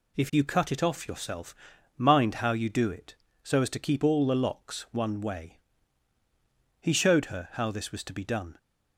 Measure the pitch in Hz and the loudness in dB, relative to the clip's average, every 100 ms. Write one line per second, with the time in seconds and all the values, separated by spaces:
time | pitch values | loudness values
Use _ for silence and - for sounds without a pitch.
0 | _ - 139 151 143 180 175 131 170 - | _ -4 0 2 2 0 0 0 0 -2
1 | - 87 - 87 85 - - - _ - | -10 -10 -8 -8 -10 -18 -20 -20 _ 0
2 | 123 147 113 - 117 117 113 127 113 85 | 6 6 4 0 -2 0 -2 0 0 -2
3 | - - _ _ - 139 127 139 - 139 | -14 -20 _ _ 0 0 0 -4 -2 2
4 | 151 156 135 127 123 - - - - 117 | 2 2 2 2 0 -4 -12 -14 -8 -4
5 | 113 104 107 90 82 _ _ _ _ _ | -2 -2 -4 -6 -12 _ _ _ _ _
6 | _ _ _ _ _ _ _ _ 170 147 | _ _ _ _ _ _ _ _ -2 2
7 | 190 165 - 95 87 - 113 104 - 104 | 4 4 2 -10 -10 -6 -4 -4 -8 -10
8 | - 95 92 113 87 78 _ _ _ | -10 -10 -4 -6 -6 -18 _ _ _